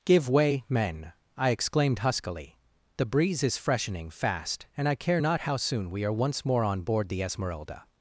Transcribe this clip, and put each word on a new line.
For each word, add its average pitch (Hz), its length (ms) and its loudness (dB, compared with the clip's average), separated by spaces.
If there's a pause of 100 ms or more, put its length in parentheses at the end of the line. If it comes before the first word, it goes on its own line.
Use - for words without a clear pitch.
"Give 175 240 6
way, 143 400 4
men!" 82 460 -2 (240)
I 131 140 2
exclaimed 135 480 2
huskily; 95 580 -4 (400)
"the 135 80 0
breeze 151 380 2
is 127 140 0
freshening 95 520 -2
fast, - 560 -4 (100)
and 147 140 0
I 147 60 0
care 170 260 0
not 156 220 0
how 143 180 -2
soon 104 320 -2
we 101 160 -4
are 104 80 0
once 127 320 -2
more 127 180 2
on 98 180 0
board 107 280 0
the 92 140 -2
Esmeralda!" 90 640 -6 (140)